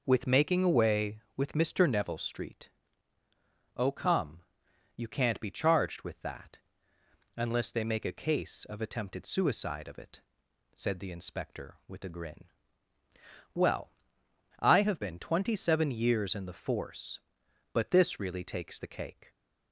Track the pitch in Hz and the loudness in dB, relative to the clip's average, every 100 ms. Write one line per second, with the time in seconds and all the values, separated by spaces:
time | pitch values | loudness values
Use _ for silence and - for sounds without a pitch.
0 | - 127 - 131 147 180 185 139 113 107 | 4 2 4 2 4 2 4 4 4 2
1 | 107 107 _ - 139 147 160 - 170 107 | 0 -6 _ -4 -2 0 0 2 2 2
2 | 101 80 - - 78 - - _ _ _ | -2 -4 -6 -6 -10 -10 -20 _ _ _
3 | _ _ _ _ _ _ _ - 131 - | _ _ _ _ _ _ _ -2 -2 0
4 | 180 160 78 85 _ _ _ _ _ - | 2 2 0 -12 _ _ _ _ _ -10
5 | 117 - 123 110 101 - 160 160 90 - | -8 0 0 0 -6 0 2 4 0 -4
6 | 87 - 80 65 - - _ _ _ _ | -10 -8 -10 -10 -16 -20 _ _ _ _
7 | _ _ - - 117 120 113 113 110 110 | _ _ -18 -6 -2 0 0 -2 -2 -2
8 | 95 - 151 151 - - - 104 110 - | -4 -4 -2 -2 -2 -4 -4 -6 -4 -4
9 | 101 92 - - 175 - 87 76 - - | -6 -8 -4 0 2 2 0 -4 -8 -12
10 | 53 - _ _ _ _ _ - 104 92 | -16 -18 _ _ _ _ _ -4 -2 -2
11 | 95 85 - - 85 - 69 85 - 95 | -6 -2 -2 -2 -6 -8 -12 -14 -14 -10
12 | 92 85 82 - - _ _ _ _ _ | -8 -6 -8 -10 -20 _ _ _ _ _
13 | _ _ - - _ 175 175 - - _ | _ _ -20 -20 _ 2 2 2 -8 _
14 | _ _ _ _ _ - 123 175 208 190 | _ _ _ _ _ 0 6 6 4 -2
15 | 95 87 - 170 196 220 - 156 151 113 | -4 -8 -2 0 2 0 2 2 2 2
16 | 120 113 101 101 92 - - 113 - - | 2 2 0 -2 -6 -6 -2 -2 -2 -10
17 | - - _ _ _ _ _ 117 - 180 | -12 -12 _ _ _ _ _ -2 4 6
18 | 175 - 95 90 90 90 85 - - - | 6 2 -4 -4 -4 -6 -6 -8 -10 -8
19 | 82 _ - _ _ _ _ | -10 _ -20 _ _ _ _